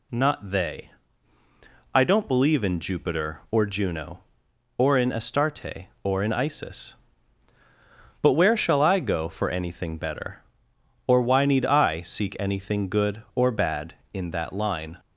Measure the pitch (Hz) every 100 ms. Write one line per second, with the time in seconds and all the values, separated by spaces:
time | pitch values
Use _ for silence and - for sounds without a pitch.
0 | _ 120 135 - 101 95 82 71 - _
1 | _ _ _ _ _ _ - - _ 131
2 | 131 208 - 127 143 147 101 87 - 90
3 | - 80 78 80 - 113 104 98 95 82
4 | 76 82 _ _ _ _ _ - 135 135
5 | 123 113 - 139 151 - 82 80 85 _
6 | 98 95 107 98 147 - - - - -
7 | _ _ _ _ _ _ _ _ _ -
8 | - _ 147 143 190 226 - 143 151 190
9 | 113 85 82 - 90 90 90 - 82 80
10 | 80 76 - - _ _ _ _ _ _
11 | - 123 120 131 143 135 123 147 110 80
12 | 87 - 98 - 98 98 - 104 98 104
13 | 104 107 - - 127 107 85 76 78 -
14 | _ 95 85 85 73 98 107 82 80 85
15 | _